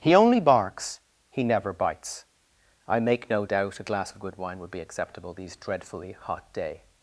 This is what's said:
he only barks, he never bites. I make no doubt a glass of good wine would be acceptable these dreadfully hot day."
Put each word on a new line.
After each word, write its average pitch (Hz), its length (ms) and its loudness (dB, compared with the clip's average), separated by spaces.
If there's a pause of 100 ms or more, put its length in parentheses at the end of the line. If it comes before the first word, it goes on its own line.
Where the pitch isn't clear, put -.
he 160 140 6
only 233 240 8
barks, 123 600 2 (300)
he 135 140 -4
never 104 280 0
bites. - 540 -6 (640)
I 110 120 2
make 120 300 0
no 104 160 0
doubt 98 380 -2
a - 20 -14
glass 98 300 -4
of 101 80 -18
good 95 160 -10
wine 92 220 -10
would 90 120 -14
be 92 80 -10
acceptable 87 540 -10
these 92 240 -14
dreadfully 92 580 -8
hot - 380 -12
day." 80 300 -8 (200)